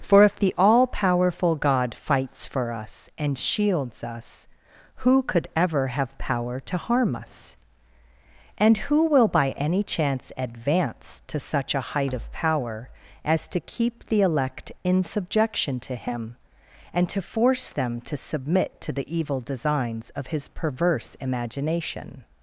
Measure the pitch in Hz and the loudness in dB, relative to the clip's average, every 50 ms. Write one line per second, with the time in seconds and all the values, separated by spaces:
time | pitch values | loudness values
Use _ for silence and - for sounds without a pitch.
0 | - - 202 196 208 202 - - 202 190 - - 185 208 220 240 262 254 - - | 2 6 8 8 8 8 6 2 0 0 2 4 4 6 6 6 4 2 0 0
1 | - 185 180 180 180 180 - - - 170 165 143 - 147 135 127 127 120 113 - | 2 2 4 4 2 2 0 2 0 0 2 2 2 2 2 2 0 -2 -4 -10
2 | - - 147 135 135 127 - - - - - 135 123 117 117 110 107 - - - | -2 0 0 0 0 -4 -8 -10 -10 -4 -2 -2 -2 -2 -4 -6 -8 -10 -12 -14
3 | - - _ - 151 147 139 - - - - - 208 208 185 156 135 120 - - | -14 -16 _ -4 -2 -2 0 0 0 0 2 2 2 0 0 0 -2 -4 -8 -10
4 | - 120 117 117 - - - - - - - _ _ _ - - - _ _ - | -10 -10 -10 -10 -10 -10 -10 -10 -12 -16 -20 _ _ _ -20 -20 -20 _ _ 0
5 | - 254 262 269 254 - - 175 139 - _ 160 175 175 160 143 131 131 120 147 | 2 4 4 4 2 2 0 0 0 0 _ 0 0 2 2 0 -2 0 0 -2
6 | 135 - - - - - 127 120 120 123 123 135 - - 185 175 - - 233 254 | -2 -2 -2 -6 -2 -2 0 -2 -2 -4 -6 -6 -6 -4 -6 -4 0 0 2 2
7 | 254 175 123 - - - - - - - - _ _ _ _ _ _ _ _ - | 2 2 0 -2 -6 -12 -12 -12 -12 -14 -16 _ _ _ _ _ _ _ _ -20
8 | - _ - _ _ - - - - - - - 208 220 226 - - - 294 302 | -20 _ -20 _ _ -20 -20 -20 -20 -20 -2 2 4 4 4 4 2 0 2 4
9 | 330 311 302 269 233 185 - 160 139 139 - - 143 151 175 190 208 - - - | 4 6 6 6 6 6 4 2 0 0 -2 -2 -2 0 0 0 0 0 0 0
10 | 156 143 135 127 - - - - 127 117 117 120 117 139 156 185 160 120 - - | 0 0 0 -2 -6 -10 -8 -8 -8 -8 -8 -4 -2 0 2 2 2 0 -4 -8
11 | - - - - _ - - 151 - - - 143 131 - - 139 123 - - 147 | -14 -14 -14 -14 _ -6 -6 -6 -4 -2 -2 -2 -2 0 -4 -4 -4 -2 -2 -2
12 | 139 135 123 117 - - - - - 160 160 151 123 120 110 110 123 - - - | -2 0 -2 -4 -6 -8 -8 -2 0 0 0 0 -2 -4 -6 -8 -10 -14 -18 -20
13 | - - - - - 156 160 160 - - - 175 _ - - - 233 240 _ - | -20 -20 -20 -8 0 0 0 0 0 -2 -4 -4 _ -4 -2 0 0 0 _ -6
14 | - - 220 208 196 180 160 147 131 131 - - - - - _ _ 180 180 190 | -4 0 2 4 4 4 2 2 0 -2 -6 -10 -14 -14 -14 _ _ 2 2 2
15 | 180 - - 214 180 - - 214 220 226 - - - - 131 123 - - 127 123 | 2 0 -4 -6 -4 0 2 2 2 2 0 -4 -2 -2 -2 -4 -4 -6 -6 -6
16 | - - 120 120 113 113 120 _ _ _ _ - _ _ - - - - - 180 | -4 -6 -6 -4 -6 -8 -12 _ _ _ _ -20 _ _ -20 -20 -20 -4 0 0
17 | 180 175 - 202 - - - 226 233 254 262 247 - - - - 127 120 117 120 | 0 0 0 -4 -6 -4 0 2 2 4 4 2 -2 -2 -2 -2 -2 -2 -2 -6
18 | - - 151 143 - - - 143 127 143 175 190 160 - _ _ - - 139 139 | -6 -6 -6 -6 -4 -4 -4 -4 -2 0 2 2 0 0 _ _ -8 -6 -4 -4
19 | - - 165 165 156 143 139 131 120 - 139 123 - 151 151 143 127 117 113 113 | -6 -4 -4 -4 -2 -2 -2 -4 -2 -4 -6 -2 0 0 0 0 0 -2 -4 -6
20 | 117 - - 139 131 - 160 147 - - _ - - 156 127 127 170 180 156 117 | -8 -8 -8 -10 -6 -4 -4 -4 -4 -6 _ -4 -4 -4 -2 0 0 2 2 0
21 | - - - - 139 131 127 123 120 117 - 139 139 156 165 170 - - - - | -2 -8 -10 -6 -4 -2 -2 -2 -4 -4 -4 -4 -2 0 -2 -2 -2 -4 -8 -8
22 | - - - 135 113 _ _ _ | -10 -10 -14 -16 -18 _ _ _